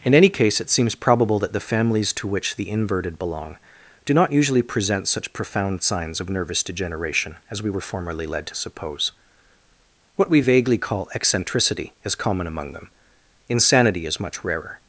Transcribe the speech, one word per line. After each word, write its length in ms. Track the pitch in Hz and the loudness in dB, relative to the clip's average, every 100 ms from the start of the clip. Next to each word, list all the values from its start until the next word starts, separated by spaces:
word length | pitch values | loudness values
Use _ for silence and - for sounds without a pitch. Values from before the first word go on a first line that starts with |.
In 100 | 127 | 6
any 140 | 143 190 | 8 6
case 300 | - 110 - | 6 2 2
it 100 | - | -2
seems 260 | - 117 | 0 0
probable 420 | - - 120 110 107 | 0 2 4 4 2
that 140 | 101 | 0
the 60 | 104 | -4
families 520 | - 113 117 110 104 | -2 0 2 2 0
to 140 | - 104 | -4 -4
which 280 | 98 - | -4 -4
the 140 | - 98 | -6 -4
inverted 500 | 107 107 92 87 80 | -2 0 -2 -2 -4
belong 380 | 90 78 78 76 _ - - _ | -6 -6 -8 -14 _ -20 -20 _
do 100 | - | 0
not 160 | 147 185 | 2 4
usually 320 | 143 143 127 | 2 4 2
present 440 | 120 120 98 98 - | 2 -2 0 -2 -2
such 260 | - - | -4 -6
profound 500 | - 107 104 98 92 | -8 -4 -2 -2 -2
signs 360 | - 95 80 82 | -2 -2 -4 -6
of 80 | 92 | -4
nervous 360 | 95 82 87 | -4 -2 -4
degeneration 720 | - 87 87 80 82 - - 78 _ | -4 -6 -6 -4 -4 -4 -4 -10 _
as 100 | 104 | -6
we 80 | 107 | -4
were 120 | 95 | -4
formerly 440 | - 92 87 82 | -6 -8 -6 -6
led 220 | 80 78 - | -4 -6 -6
to 80 | |
suppose. 560 | - - - 78 73 - _ _ _ _ _ _ _ _ _ _ | -10 -10 -10 -10 -6 -6 _ _ _ _ _ _ _ _ _ _
What 140 | - 190 | -2 4
we 120 | 156 | 4
vaguely 380 | 127 127 123 113 | 6 4 4 0
call 320 | - 101 90 | 0 -4 -4
"eccentricity" 800 | - - 95 92 123 - - - _ | -2 0 0 0 0 0 -2 -8 _
is 140 | 107 - | -8 -4
common 300 | 117 95 85 | -2 -2 -2
among 260 | 78 71 | -6 -8
them; 160 | 73 - _ _ _ _ _ - | -12 -18 _ _ _ _ _ -4
insanity 560 | 120 - 131 117 90 78 | 0 6 6 6 2 -6
is 160 | - | -6
much 200 | 90 - | -8 -6
rarer. 360 | 95 82 - - | -4 -4 -6 -16